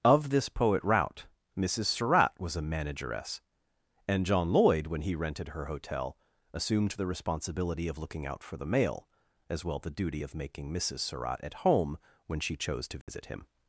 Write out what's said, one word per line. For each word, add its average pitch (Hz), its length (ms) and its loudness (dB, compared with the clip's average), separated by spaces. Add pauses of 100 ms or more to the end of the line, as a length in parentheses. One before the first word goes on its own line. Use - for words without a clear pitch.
Of 143 280 6
this 139 180 4
poet 110 340 4
route 95 440 2 (280)
Missus 95 320 0
Surratt 127 520 4
was 85 160 -6
a 82 60 -2
manageress; 73 800 -4 (680)
and 95 180 2
John 90 260 4
Lloyd, 104 360 6
when 78 140 -4
he 87 120 -2
rented 80 360 -4
her 76 160 -6
hotel, 69 520 -6 (380)
assumed 104 380 2
the 98 120 -4
responsibility 85 840 -2
of 76 120 -4
looking 78 260 -6
out 67 160 -6
for - 160 -12
the - 80 -8
mail, 90 420 0 (400)
as 82 160 -4
well 82 140 -2
the 80 140 -6
duty 76 320 -2
of 69 120 -8
making 71 380 -8
Missus 85 300 -4
Surratt 62 420 -4
at - 220 -10
home 87 320 4 (300)
when 78 120 -2
she - 160 -4
chose 64 320 -4
to - 100 -10
visit - 280 -12
him. - 240 -10 (180)